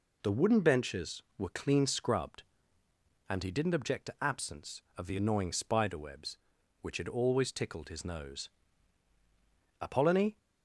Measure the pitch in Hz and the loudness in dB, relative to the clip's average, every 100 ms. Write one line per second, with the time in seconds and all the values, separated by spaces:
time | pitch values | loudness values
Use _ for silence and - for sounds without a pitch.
0 | _ _ 107 104 202 226 160 127 120 98 | _ _ -2 2 6 6 6 4 2 -4
1 | 78 - _ - 92 - - 143 135 - | -6 -10 _ -6 -6 -2 2 4 4 0
2 | - 104 71 - _ _ _ _ _ _ | 0 0 -2 -12 _ _ _ _ _ _
3 | _ _ _ 95 92 110 170 170 113 131 | _ _ _ -2 0 0 0 0 -2 -4
4 | - - 143 135 - 73 - - _ - | -4 -4 -2 -2 -8 -10 -14 -16 _ -12
5 | 90 98 104 107 90 - - 110 107 82 | -6 -2 0 0 0 -4 0 0 2 -4
6 | 73 71 - - _ _ _ _ 85 - | -10 -12 -14 -14 _ _ _ _ -10 -8
7 | 87 120 123 131 127 - 120 85 73 82 | -6 0 2 2 0 -4 -6 -6 -10 -10
8 | 90 82 69 67 - _ _ _ _ _ | -8 -8 -8 -12 -14 _ _ _ _ _
9 | _ _ _ _ _ _ _ _ - 123 | _ _ _ _ _ _ _ _ -2 2
10 | 151 185 208 - _ _ | 4 4 2 -2 _ _